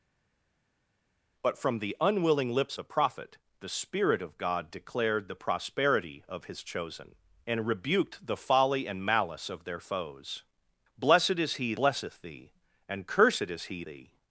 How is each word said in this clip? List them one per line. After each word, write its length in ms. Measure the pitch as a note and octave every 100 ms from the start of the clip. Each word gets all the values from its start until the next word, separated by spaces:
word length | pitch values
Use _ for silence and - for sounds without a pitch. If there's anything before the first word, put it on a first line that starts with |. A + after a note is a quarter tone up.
| _ _ _ _ _ _ _ _ _ _ _ _ _ _
But 140 | B2+ -
from 220 | C#3 A2+
the 180 | G2+ -
unwilling 500 | E3+ G#3+ E3 C#3+ B2+
lips 260 | B2 C3+ -
the 80 |
prophet, 540 | - - C#3 - - - _ _
the 80 | -
Spirit 540 | - - F#3+ F#3 G#2
of 140 | E2+ -
God 340 | F2+ F2 E2
declared 580 | F#2 - B2+ A2+ G#2+ F#2+
the 60 |
prosperity 880 | F2+ - F2+ - - C#3+ A#2+ E2+ D2 -
of 160 | F2
His 180 | - F2+
chosen, 520 | - F#2 E2 - - - _ _ -
and 200 | A2+ A2
rebuked 600 | G#2+ G#2+ F#3+ D#3+ - -
the 100 | G#2
folly 500 | - C3 C3+ C#3 G#2
and 180 | F#2+
malice 440 | G2 A2+ F#2 D#2 -
of 160 | F2+
their 160 | F2 F2
foes: 600 | - F#2+ D#2+ C#2 - - _ _ _ _ _ -
"Blessed 400 | B2+ F3 - F3
is 160 | D3+
he 180 | - B2
blesseth 480 | G#2+ C#3 C3 F2 -
thee, 300 | F2 C#2 - _ _ _ -
and 200 | G2 F#2
cursed 420 | - A#3 - F#2
is 140 | E2
he 180 | - F2+
thee." 300 | D#2+ C#2+ C2 _ _